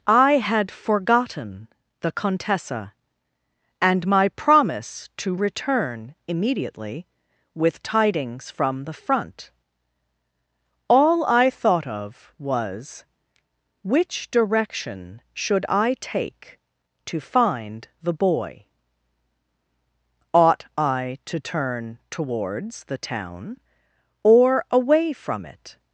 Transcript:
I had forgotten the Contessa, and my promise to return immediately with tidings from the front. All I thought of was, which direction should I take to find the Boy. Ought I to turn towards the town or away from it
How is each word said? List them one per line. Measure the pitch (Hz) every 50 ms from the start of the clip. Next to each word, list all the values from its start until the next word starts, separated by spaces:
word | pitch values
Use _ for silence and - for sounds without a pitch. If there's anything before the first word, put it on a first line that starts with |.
| _
I | - 214 240 262 277 294
had | 277 208 196 226 214 202 190
forgotten | - - - - 214 202 190 202 233 240 247 - - 156 120 104 95 98 110 _ _ _ _ _ _ _
the | - 165
Contessa, | - - - 196 190 180 - - 202 170 - - 135 113 101 95 _ _ _ _ _ _ _ _ _ _ _ _ _ _ _ _ _ _
and | 185 185 185 185 165
my | 190 196 190 196 196
promise | _ - - - 302 302 269 180 127 104 117 - - - - - _
to | - - 196 180
return | 175 202 202 _ - - - 277 240 170 127 120 113 110 123 156 _ _
immediately | - 175 165 190 240 269 220 135 - _ - 110 104 110 160 180 _ _ _ _ _ _ _ _ _ _
with | 160 160 165 - -
tidings | - - - 220 220 214 175 160 135 120 117 131 - -
from | - - 147 135 131 131 139
the | 156 151
front. | - _ - 269 226 113 80 - - - - _ _ _ _ _ _ _ _ _ _ _ _ _ _ _ _ _ _ _ _ _ _ _ _ _ _ _
All | _ 240 262 294 311 339 339 320
I | - 233 240 254 262
thought | - _ - 220 180 165 151
of | 135 110 104 104 104 120 _ - - _
was, | _ 143 139 135 120 113 101 92 107 131 - - - _ _ _ _ _ _ _ _ _ _ _ _ _ _ _ _ _
which | 190 240 311 349 _ - - - _
direction | - 240 226 190 220 220 220 _ - - - 127 101 95 90 87 98 117 _ _ _
should | - - - 208 190 180
I | - - 202 220 240 262 _
take | - - - - 113 - _ _ - - - _ _ _ _ _ _ _ _ _ _
to | - - 156
find | - - - 254 240 202 143 120 110 104 107 110 - _ _ _ 165
the | 175 165
Boy. | - 196 190 165 123 104 80 - - _ _ _ _ _ _ _ _ _ _ _ _ _ _ _ _ _ _ _ _ _ _ _ _ _ _ _ _ _ _ _ _ _ _ -
Ought | 170 165 165 - _ - - _
I | - 156 143 131 127 127 127 127 - _
to | - - 156
turn | - - - 160 139 127 123 120 117 113 113 - _ _
towards | - - 156 131 123 113 101 92 101 117 190 226 - - -
the | - 139 -
town | - - 127 107 95 87 87 87 107 185 254 _ _ _ _ _ _ _ _ _ _ _ _ _
or | - 214 226 240 247 254 262 262 - _
away | - 254 247 247 302 320 330 330
from | 277 - - - 117 104 87
it | - - _ _ - - _ _ _